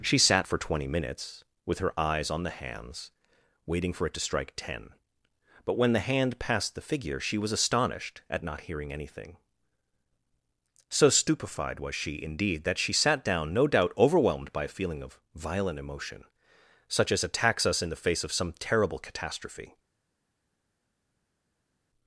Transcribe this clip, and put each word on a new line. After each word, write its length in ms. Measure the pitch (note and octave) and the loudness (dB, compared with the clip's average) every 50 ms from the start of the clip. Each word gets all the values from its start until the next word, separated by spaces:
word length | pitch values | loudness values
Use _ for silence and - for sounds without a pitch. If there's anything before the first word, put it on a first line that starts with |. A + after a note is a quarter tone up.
She 160 | A2 - D3 | 2 2 4
sat 300 | C3 - - G2 F#2+ F#2 | 6 6 6 6 4 4
for 120 | - F2+ | 2 -2
twenty 300 | D#2+ - - E2 D2+ C#2 | -2 0 -2 -2 -2 0
minutes, 560 | C2+ C#2+ E2+ D2 A#1+ C#2+ - - - - - _ _ _ _ _ | 0 -2 -2 -2 -2 -6 -8 -10 -14 -14 -18 _ _ _ _ _
with 140 | - F2 - | -4 -2 0
her 180 | F#2+ F2 - - | 0 -2 0 0
eyes 320 | D#2 D#2 D#2 D#2 D2+ - | 0 0 0 0 0 -2
on 120 | D#2+ D#2+ F2 | -2 -2 -2
the 60 | E2 | -4
hands, 600 | - - C2+ B1 A#1 G#1 G#1+ B1 - - - - _ _ _ _ _ _ _ _ _ _ _ | -6 -8 -10 -10 -10 -10 -12 -14 -14 -14 -16 -16 _ _ _ _ _ _ _ _ _ _ _
waiting 260 | - F2 F2 F2 F2+ | -2 -2 0 0 -2
for 160 | F2 - F2 | -2 -2 -2
it 60 | D#2 - | -2 -2
to 80 | - | -4
strike 320 | - - - D2 C#2 - _ | -4 -2 -2 -2 -4 -4 _
ten, 360 | - - - C2+ A1 G#1+ - - _ _ _ _ _ _ _ _ _ _ _ _ - _ | -12 -10 -8 -10 -10 -12 -16 -20 _ _ _ _ _ _ _ _ _ _ _ _ -10 _
but 120 | - F#2+ | -4 0
when 140 | - B2 A#2+ | 2 4 4
the 80 | A#2 G#2+ | 4 2
hand 400 | F#2+ A2+ C3 C3+ C3 B2+ A#2+ - | 2 0 0 2 2 0 0 -4
passed 360 | - - A#2+ G2+ - - _ | -2 0 0 0 0 -4 _
the 60 | - | -10
figure, 380 | - - D#3+ C#3+ A2+ D2+ C#2 C2+ | -6 -6 -6 -4 -4 -6 -6 -4
she 180 | - - - | -4 -2 -2
was 140 | G#2+ G#2 G#2+ | -2 -2 -2
astonished 720 | A2 - - - B2+ A#2+ B2 - - - - - _ - _ _ | 0 0 0 2 2 2 2 0 -2 -6 -10 -12 _ -16 _ _
at 140 | - - E2 | -6 -4 -4
not 180 | D#2+ D2+ - | -6 -8 -8
hearing 320 | - - E2 D2 D2 C#2+ C#2+ | -8 -8 -6 -6 -6 -6 -8
anything; 420 | D2 D2 D2 - - G#1 - F2+ _ _ _ _ _ _ _ _ _ _ _ _ _ _ _ _ _ _ _ _ _ _ _ _ _ _ _ _ - _ | -8 -10 -10 -12 -14 -14 -14 -18 _ _ _ _ _ _ _ _ _ _ _ _ _ _ _ _ _ _ _ _ _ _ _ _ _ _ _ _ -20 _
so 220 | _ - - D#3 C#3 | _ 4 6 6 8
stupefied 720 | - - - - D#3+ - - - - - D2+ C2 - - | 8 6 4 4 0 0 -2 -10 -6 -6 -6 -6 -6 -6
was 160 | C#2 C#2+ - | -8 -6 -6
she, 240 | - - E2+ D2 - | -6 -6 -6 -6 -6
indeed, 400 | - D#2+ D#2+ D2 G2+ G#2 E2+ D2+ | -6 -6 -2 0 0 0 0 0
that 160 | D#2 F2+ F#2 | 0 -2 -2
she 140 | - - - | 0 -2 0
sat 320 | F#2 - - D3 D#3 C3+ - | 0 2 2 2 2 2 0
down, 280 | G#2+ F#2 E2 D#2 D#2 | 0 0 0 0 0
no 140 | F2 A2+ C#3+ | 2 2 4
doubt 260 | D3+ - A2 F2+ - - | 6 6 4 4 4 6
overwhelmed 540 | - A2+ C#3+ E3+ F3 B2+ F#2+ D2+ C#2 C#2 - | 6 6 8 8 6 6 4 2 0 -6 -6
by 140 | - D2+ D2 | -4 -6 -6
a 100 | - - | -6 -4
feeling 260 | - F#2+ F2 D#2+ C#2+ | -4 -4 -4 -4 -6
of 160 | C2+ C#2 - _ _ _ _ | -8 -12 -14 _ _ _ _
violent 460 | E2+ D#2+ E2 E2+ G2 G2 F#2 D2+ C#2+ | -10 -6 -4 -2 0 0 -2 -2 -4
emotion, 420 | C#2 C#2 C#2+ C#2 - - - G1+ - _ _ _ _ _ _ _ _ _ _ _ _ | -8 -8 -8 -8 -10 -12 -12 -16 -20 _ _ _ _ _ _ _ _ _ _ _ _
such 220 | _ - - A2 - | _ 2 2 4 4
as 140 | G#2+ F#2+ - | 4 0 0
attacks 420 | E2+ - - - A#2 G#2+ - - | -2 -2 2 2 2 2 4 2
us 160 | G2+ E2 - | 2 2 0
in 80 | F#2 E2+ | -2 -4
the 60 | D#2 | -6
face 260 | - - F2+ E2+ - | -2 0 0 0 0
of 100 | - D#2+ | -2 -4
some 220 | - - F#2 F2 D#2+ - | -2 -2 -2 -4 -4 -8
terrible 400 | - - A#2 A2 G#2 E2+ D#2 D2+ | -2 2 2 4 4 2 0 -8
catastrophe. 720 | - - - - - D#2+ - - - - - - - - - _ _ _ _ _ _ _ _ _ _ _ _ _ _ _ _ _ _ _ _ _ _ _ _ _ _ _ _ _ _ _ _ _ _ _ _ _ _ _ _ _ _ _ _ _ _ | -10 -10 -10 -8 -8 -8 -8 -10 -12 -12 -12 -14 -16 -16 -18 _ _ _ _ _ _ _ _ _ _ _ _ _ _ _ _ _ _ _ _ _ _ _ _ _ _ _ _ _ _ _ _ _ _ _ _ _ _ _ _ _ _ _ _ _ _